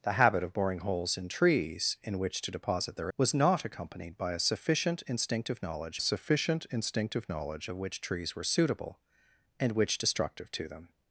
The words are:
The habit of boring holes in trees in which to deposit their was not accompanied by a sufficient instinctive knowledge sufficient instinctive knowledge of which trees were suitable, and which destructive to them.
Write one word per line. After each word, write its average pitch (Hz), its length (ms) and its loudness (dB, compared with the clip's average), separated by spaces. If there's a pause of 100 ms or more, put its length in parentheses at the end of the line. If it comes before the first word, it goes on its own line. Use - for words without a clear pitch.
The 101 100 2
habit 101 300 6
of 90 120 -6
boring 95 260 2
holes 90 380 -2
in 90 120 -6
trees 90 720 2
in 101 160 -4
which 92 240 -2
to - 80 -6
deposit - 460 -4
their 85 200 -4
was 131 160 4
not 156 320 4
accompanied 87 520 -10
by 90 160 -2
a 85 60 -4
sufficient - 680 0
instinctive 117 540 -2
knowledge 80 380 -6
sufficient - 720 0
instinctive 110 560 -2
knowledge 76 400 -4
of 92 100 -6
which 95 240 -6
trees 87 360 -4
were 85 80 -8
suitable, - 560 0 (580)
and 123 140 2
which 107 260 4
destructive - 540 0
to 80 160 -6
them. 80 200 -12 (220)